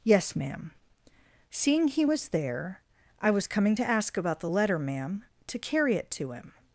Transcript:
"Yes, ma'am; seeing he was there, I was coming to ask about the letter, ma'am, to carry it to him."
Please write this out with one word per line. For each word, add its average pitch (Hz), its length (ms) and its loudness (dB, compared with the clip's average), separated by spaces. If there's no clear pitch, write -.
"Yes, 208 320 4
ma'am; 151 360 -6
seeing 302 360 2
he 302 180 2
was 302 260 0
there, 151 520 -4
I 214 100 4
was 202 180 0
coming 208 260 4
to 240 160 0
ask 220 260 -2
about 175 260 -2
the 170 80 -4
letter, 190 300 2
ma'am, 139 460 -4
to - 120 -10
carry 285 380 0
it - 140 -6
to 131 220 -8
him." - 200 -14